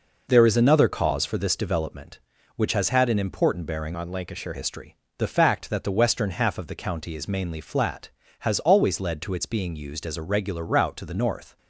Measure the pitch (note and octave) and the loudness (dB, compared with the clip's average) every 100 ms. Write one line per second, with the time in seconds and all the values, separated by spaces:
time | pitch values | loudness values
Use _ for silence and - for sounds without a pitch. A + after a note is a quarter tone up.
0 | _ _ - B2+ A#2 G#2+ B2 D3+ A#2+ - | _ _ 4 6 8 6 6 6 4 2
1 | D#2+ C#2+ - G2+ F#2 - F#2 F2 D#2+ D2 | 0 0 -4 -2 -2 -2 -2 -2 -2 -8
2 | - - _ _ _ - A2 G#2+ F#2+ C3 | -16 -20 _ _ _ -2 0 0 2 2
3 | B2+ G#2 F#2+ - D#3+ F2 D#2 D#2 D#2 E2+ | 2 2 -2 0 0 0 -4 -4 -4 -6
4 | E2+ F#2 F2+ E2+ F2 C#2 - - - _ | -6 -6 -6 -8 -8 -6 -8 -10 -16 _
5 | _ - G#2+ - D#3 G#2 - G2+ - F#2+ | _ -6 -2 2 2 2 -4 -4 0 2
6 | A#2 - G2+ F2 A2+ F#2+ D#2+ E2+ - E2 | 2 2 -2 0 -2 -2 -10 -8 -6 -6
7 | F2 D#2 - G2 F2+ D#2+ - C#3 G#2+ - | -6 -8 -4 -4 -4 -6 -4 -2 -2 -4
8 | - _ _ _ A#2 G#2 D#3+ G3+ A#2+ - | -18 _ _ _ -2 0 4 4 4 0
9 | F2+ D#2+ - F2+ - A2 F2+ D#2+ D2 D2+ | -4 -4 -4 -4 -2 -2 -2 -4 -6 -6
10 | E2+ D2+ E2 G#2 G2 E2+ E2+ C3+ E2 - | -6 -6 -2 -2 0 -4 0 0 0 -4
11 | D#2 F2 A#2+ - - _ | -6 -2 0 -2 -12 _